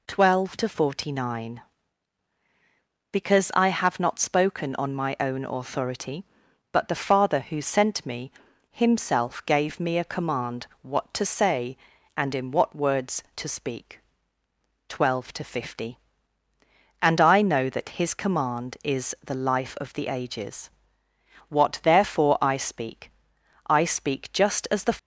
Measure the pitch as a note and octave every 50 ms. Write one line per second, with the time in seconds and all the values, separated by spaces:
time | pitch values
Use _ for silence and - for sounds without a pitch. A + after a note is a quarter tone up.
0 | _ - - - G3 F#3 F#3 F#3 F#3+ F#3 - - - G#3+ - - D#3 C#3 C#3 -
1 | - D#3 C#3+ C3+ B2+ A#2+ A#2 A2+ A2+ A2+ A#2+ A#2 - _ _ _ _ _ _ _
2 | _ _ _ _ _ _ _ _ _ _ _ _ _ _ _ _ _ _ _ _
3 | _ _ - G3 _ - G3+ G3 F#3 - - F#3 F#3 F#3+ F3+ - F#3 F3+ - -
4 | F3+ E3+ - - - - - F#3 F#3 G3 _ - D#3+ C#3 C3+ - C#3 C#3 C#3 C#3
5 | C3+ C3+ C#3 - C#3+ C3+ C3 C3 C3+ - - B2+ B2 - - D3 B2+ B2+ B2+ -
6 | - A#2+ C3+ E3+ - _ _ _ _ _ _ _ _ _ - D#3 - - F3+ -
7 | - - G3+ G3 G3+ F#3+ - C#3 B2+ - D#3+ D3+ C#3 - - G#3 G#3 G#3+ G3+ -
8 | _ B2+ A#2+ A#2+ B2+ C3 _ - _ _ _ _ _ _ _ - A#3 A#3 A#3 A3
9 | - - C#3+ A#2+ A#2+ B2 - - _ - D3+ D3 D3+ D#3 - - E3+ E3+ E3+ E3+
10 | E3+ _ - - F3 E3 D3 C3 B2 A#2+ A#2+ B2 - _ _ _ - C3 C3+ C#3+
11 | - _ - - G#3 - - - G#3+ F#3+ D#3 B2+ A#2+ B2 C3+ _ - _ _ _
12 | _ _ _ - C#3+ C#3 C3+ C3 B2+ B2+ C3+ E3+ - - - D#3 C#3+ C#3 C#3 C3+
13 | B2+ - - - - _ _ - - D3 - - _ C3+ A#2 - _ _ - _
14 | _ _ _ _ _ _ _ _ _ _ _ _ _ _ _ _ _ _ - -
15 | D3+ C3+ C3 B2+ B2 - - - - - - B2 A2+ - - - A2+ A#2 B2 _
16 | _ _ _ _ _ _ _ _ _ _ _ _ _ _ _ _ _ _ _ _
17 | - E3 E3 D#3+ D#3+ D#3+ F3+ G3+ G#3+ F#3+ D#3 C3+ C3 C3 - B2 - - - -
18 | F3 E3+ - - - G3+ F#3 D#3+ C3+ B2 A#2+ A#2+ B2 B2+ - - - - C#3 C3
19 | A#2+ - - _ - - C3+ C3 C3 C3 B2+ B2+ C3 - - - C#3+ - - -
20 | C#3 C3+ C3+ B2+ B2 A#2+ - A#2 G2+ - - - - - _ _ _ _ _ _
21 | _ _ _ _ _ _ _ - _ _ D3 D3 C#3+ C#3 - - - D#3+ D#3+ F#3
22 | G#3 - - - D3+ C#3+ C#3+ - C#3+ C3+ C3+ C3+ - - - - A#2 A2+ - _
23 | - - _ _ _ _ _ _ _ _ _ _ _ - D3+ D3+ E3+ E3 - -
24 | _ D3+ C3+ - - - - - F#3+ G#3 - - - - - G3+ - - - -
25 | _